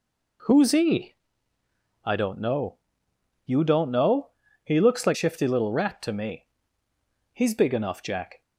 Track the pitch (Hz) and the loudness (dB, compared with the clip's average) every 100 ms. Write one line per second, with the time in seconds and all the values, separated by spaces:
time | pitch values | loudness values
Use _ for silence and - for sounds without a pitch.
0 | _ _ _ _ - 277 269 311 330 160 | _ _ _ _ 4 4 6 2 2 0
1 | - _ _ _ _ _ _ _ _ _ | -4 _ _ _ _ _ _ _ _ _
2 | 110 104 98 101 110 143 110 _ _ _ | -6 -4 -4 -4 -4 -4 -6 _ _ _
3 | _ _ _ _ - 131 160 156 151 123 | _ _ _ _ -2 0 2 2 2 0
4 | 156 269 - _ _ _ - 156 226 247 | 2 0 -4 _ _ _ -2 2 2 2
5 | - 156 165 - 135 123 107 123 202 - | -2 0 -4 -2 -2 0 -2 -2 -6 -8
6 | - 104 107 82 _ _ _ _ _ _ | -8 -6 -8 -10 _ _ _ _ _ _
7 | _ _ _ - 240 214 160 120 101 90 | _ _ _ -4 -4 0 0 0 -4 -6
8 | - 95 90 - _ | -6 -8 -8 -18 _